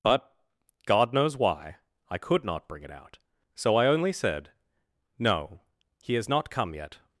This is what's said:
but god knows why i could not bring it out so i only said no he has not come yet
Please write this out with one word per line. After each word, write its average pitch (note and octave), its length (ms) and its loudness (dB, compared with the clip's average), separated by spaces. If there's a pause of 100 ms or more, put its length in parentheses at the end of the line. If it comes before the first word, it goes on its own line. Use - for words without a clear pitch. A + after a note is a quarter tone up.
but - 300 0 (540)
god A#2 260 4
knows C#3 240 0
why D#2+ 400 -2 (320)
i F#2 80 -6
could - 260 0
not E2+ 240 -6
bring D2+ 160 -14
it C#2+ 80 -16
out D2 280 -20 (340)
so - 220 2
i A#2 100 6
only D#3+ 260 2
said D2+ 380 -4 (720)
no G2 400 0 (420)
he A#2+ 140 -2
has A2+ 120 -2
not C#3+ 220 -2
come G2 240 -4
yet D2+ 240 -12 (240)